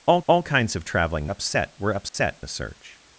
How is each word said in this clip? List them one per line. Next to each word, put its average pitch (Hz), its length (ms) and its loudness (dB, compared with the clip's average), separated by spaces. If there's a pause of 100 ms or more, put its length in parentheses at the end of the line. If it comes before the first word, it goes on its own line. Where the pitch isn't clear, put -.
All 175 200 4
all 170 160 4
kinds 123 320 2
of 87 80 -4
traveling 80 440 0
upset - 560 -4
were 101 100 0
upset 101 500 -4
the - 80 -12
search. - 520 -12 (180)